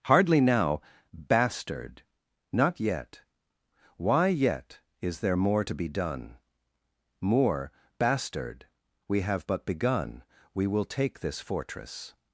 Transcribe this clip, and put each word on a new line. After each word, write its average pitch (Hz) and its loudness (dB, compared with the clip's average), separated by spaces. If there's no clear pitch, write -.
Hardly 165 6
now, 107 4
Bastard. 80 -2
Not 143 2
yet!" 92 -6
"Why 131 2
yet? 131 -2
Is 87 -4
there 92 2
more 101 2
to 87 -4
be 82 -4
done?" 71 -6
"More, 95 0
Bastard? 117 -4
We 101 0
have 95 -4
but 95 -4
begun! 85 -4
We 98 0
will 101 0
take - -4
this 76 -6
fortress." - -10